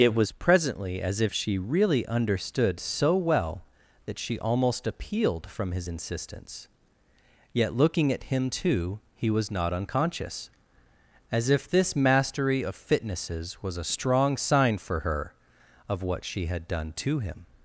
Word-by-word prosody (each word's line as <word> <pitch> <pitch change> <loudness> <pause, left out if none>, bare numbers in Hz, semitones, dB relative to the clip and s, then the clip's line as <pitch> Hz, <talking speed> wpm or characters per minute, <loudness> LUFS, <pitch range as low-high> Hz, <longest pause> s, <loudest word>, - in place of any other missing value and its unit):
It 120 -2 +7
was 110 -3 +3
presently 130 - +2
as 95 +4 -2
if 110 -3 +2
she 100 -3 -1
really 145 - +2
understood 115 -5 0
so 155 +5 +2
well 150 - +1 0.5
that - - -7
she - - -4
almost 125 +2 +1
appealed 210 - -2
from 95 -5 -5
his 90 -1 -5
insistence 85 -1 -9 0.8
yet 115 -1 +1
looking 155 +1 +4
at 130 - -4
him 130 0 +1
too, 110 - -1 0.2
he 115 - 0
was 110 -1 0
not 85 -4 -1
unconscious, 130 - -2 0.8
as 115 +2 +1
if 140 -1 +3
this 185 -1 +3
mastery 135 0 +3
of - - -5
fitnesses 90 - -3
was 95 -3 -5
a 85 - -5
strong 135 - +2
sign 135 -5 +4
for 95 - -4
her - - -3 0.6
of 100 -2 -3
what 90 -1 -3
she 95 -4 -4
had 85 0 -5
done 80 -3 -4
to 150 +2 -1
him. 95 - -8
115 Hz, 155 wpm, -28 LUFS, 95-135 Hz, 0.8 s, It